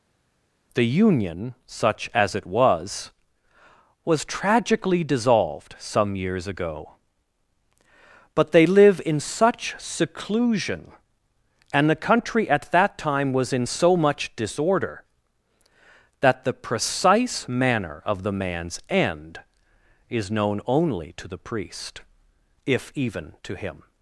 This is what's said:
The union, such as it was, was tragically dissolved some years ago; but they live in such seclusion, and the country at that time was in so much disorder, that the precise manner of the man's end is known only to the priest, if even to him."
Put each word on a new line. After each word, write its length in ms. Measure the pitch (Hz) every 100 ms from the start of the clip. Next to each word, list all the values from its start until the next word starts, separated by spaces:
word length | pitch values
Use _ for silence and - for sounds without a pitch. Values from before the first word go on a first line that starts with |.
| _ _ _ _ _ _ _
The 120 | - 120
union, 680 | 147 226 143 92 82 120 - _
such 420 | - 117 - -
as 200 | 117 101
it 120 | 101 90
was, 640 | 101 127 87 95 - - _ _ _ _ _ _ _ _ _
was 200 | - 156
tragically 800 | - - 190 226 - 226 - 180
dissolved 720 | 151 139 113 113 82 76 - -
some 360 | - 117 104
years 320 | 98 92 92 92
ago; 480 | 92 85 76 - _ _ _ _ _ _ _ _ _ _ _ - - _ -
but 160 | 151
they 140 | 175 160
live 340 | 196 202 175
in 140 | - 151
such 560 | - - 170 - - -
seclusion, 1120 | - - 165 - - 214 240 208 - 87 - - _ _ _ _ _ _ _
and 180 | 143 151
the 160 | 156 -
country 420 | 233 - 226 196
at 220 | 147 -
that 280 | 175 196 -
time 340 | 156 139 139
was 200 | 131 123
in 140 | 127 123
so 300 | - 175 180
much 380 | 147 135 - -
disorder, 680 | 107 - 156 185 92 76 _ _ _ _ _ _ _ _ _ _ _ _
that 240 | 131 127
the 80 | 135
precise 960 | - - 113 - - 185 208 247 - -
manner 520 | 123 131 117 87 76 -
of 160 | 98
the 100 | 101
man's 480 | 98 92 85 85 - -
end 520 | 190 123 78 78 - _ _ _ _ _ _ _
is 220 | 117 98
known 300 | 110 104 101 -
only 460 | 139 170 98 78 -
to 100 | 92
the 120 | 90
priest, 640 | - 113 85 - - - - _ _ _ _ _ -
if 260 | 120 -
even 380 | 156 123 92 78 -
to 120 | -
him." 300 | 95 92 76 _ _